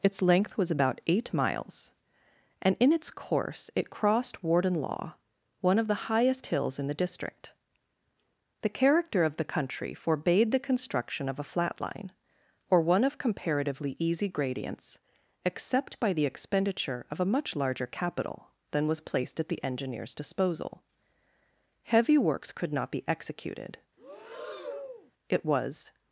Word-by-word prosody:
Its 195 0 +2
length 180 +3 +4
was 185 -4 +1
about 140 -4 +2
eight 195 +8 +2
miles; - - -2 0.7
and 190 -1 +4
in 260 +6 +7
its 325 -1 -1
course - - -3
it - - -1
crossed 215 0 +1
Warden 175 +2 +3
Law, 150 -5 -4 0.5
one 185 +4 +5
of 225 -1 +1
the 210 +1 -1
highest 250 +4 +3
hills 135 - -1
in 140 - -2
the 145 - -2
district. 180 +2 -5 1.1
The 215 - +1
character 270 - +4
of 155 0 -1
the 160 - -1
country 140 -3 -3
forbade 175 +8 +3
the 265 - +4
construction 250 - -2
of 135 - -4
a 145 - -6
flat 175 -1 -1
line, 190 -3 -7 0.6
or 180 -2 +8
one 180 +8 +4
of 275 +2 0
comparatively 145 - -1
easy 170 +4 0
gradients, 135 -7 -5 0.5
except 255 +9 -1
by 215 -5 +2
the 155 -3 +1
expenditure 190 - -1
of 150 - -5
a 185 +2 +2
much 275 - 0
larger 130 -3 -1
capital 175 +7 -5 0.2
than 150 +1 +2
was 160 0 0
placed 130 -1 -3
at 160 - -2
the - - -4
engineer's 130 -2 -5
disposal. 175 +3 -2 1.0
Heavy 235 +6 +6
works - - 0
could - - -4
not - - -1
be - - -5
executed; - - -5 1.5
it - - +2
was - - -1
180 Hz, 145 wpm, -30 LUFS, 150-220 Hz, 1.5 s, or